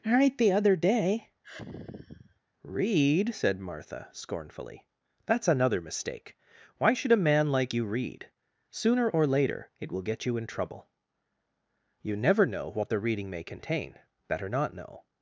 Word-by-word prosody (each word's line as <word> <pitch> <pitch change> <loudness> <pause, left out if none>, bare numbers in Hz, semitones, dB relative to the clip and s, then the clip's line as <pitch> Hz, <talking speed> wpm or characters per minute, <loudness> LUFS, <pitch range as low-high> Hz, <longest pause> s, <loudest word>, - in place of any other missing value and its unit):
"right 260 +4 +4
the 225 -4 +5
other 200 0 +5
day" 205 +4 +1 1.3
"Read!" 185 +4 +2
said 95 - 0
Martha 95 -2 -11
scornfully. - - -10 0.4
"That's 225 -4 +1
another 130 - +3
mistake. 80 -2 -8 0.4
Why 220 - +5
should 255 -1 -3
a 230 - +9
man 150 -5 +3
like 130 -3 0
you 120 -1 0
read? 120 +4 -5 0.4
Sooner 235 +1 +2
or 160 -4 +3
later 135 -1 0
it - - -9
will 95 - -4
get 110 +4 -5
you 120 -2 -1
in 115 0 -5
trouble. - - -7 1.1
You 105 - -4
never 195 - +5
know - - -6
what 105 +1 -4
the 110 -3 0
reading 105 -3 -3
may 85 -2 -8
contain. - - -6 0.3
Better - - -4
not - - -1
know. - - -15
150 Hz, 150 wpm, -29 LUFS, -, 1.3 s, a